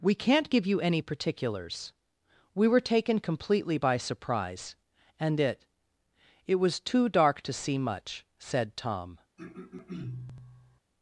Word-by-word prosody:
"We 200 +3 +4
can't 290 +9 +3
give 245 -7 +3
you 195 -3 +1
any 170 -2 +1
particulars. 120 - -5 0.6
We 210 +3 +5
were 250 +2 +6
taken 225 -1 +2
completely 175 -1 -1
by 130 -4 +2
surprise, 115 -7 -5 0.4
and 155 -1 0
it 140 - -1 0.8
it 190 - +3
was 185 -2 +2
too 250 -1 +2
dark 160 -8 +5
to 135 - -6
see 140 +2 -3
much," 115 -8 -5
said 115 -2 -3
Tom. 90 -7 -7
155 Hz, 125 wpm, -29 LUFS, 125-200 Hz, 0.8 s, were